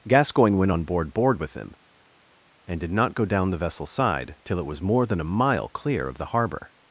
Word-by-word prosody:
Gascoigne 130 -7 +6
went 95 0 +3
on 85 -3 0
board 85 -1 -2
board 120 -2 +2
with 75 -1 -7
him, - - -12 0.9
and 85 -2 -6
did 85 - -6
not 110 +7 +2
go 110 - 0
down 95 -2 +1
the 90 - -3
vessel's - - -4
side - - 0
till - - -3
it - - -4
was 75 0 -8
more 115 +7 +2
than 100 -7 -2
a 80 +4 -5
mile 110 - +2
clear 65 - -3
of 65 - -10
the - - -8
harbour. 115 0 -2
95 Hz, 225 wpm, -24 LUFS, 85-115 Hz, 0.9 s, Gascoigne